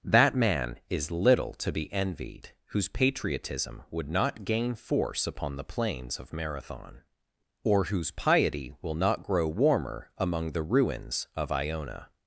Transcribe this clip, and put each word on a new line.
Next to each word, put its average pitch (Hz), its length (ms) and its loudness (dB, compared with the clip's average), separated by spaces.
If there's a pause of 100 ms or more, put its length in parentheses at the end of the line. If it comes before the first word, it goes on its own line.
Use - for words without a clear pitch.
That 120 320 6
man 76 440 2 (100)
is 78 220 -2
little 85 440 4
to - 160 -2
be 78 220 -4
envied 85 560 -4 (180)
whose 101 200 0
patriotism 69 1000 -2
would 80 180 -4
not 98 360 0
gain 117 320 -2
force 85 500 -2
upon 73 300 -4
the 69 80 -6
plains 71 560 -4
of 67 120 -12
Marathon, 67 680 -8 (640)
or 101 220 4
whose 90 260 -2
piety 73 720 0
will 80 120 -4
not 92 300 2
grow 87 240 2
warmer 82 680 0
among 82 340 0
the 80 100 -2
ruins 78 720 0
of 76 160 -2
Iona.' 71 600 -4 (160)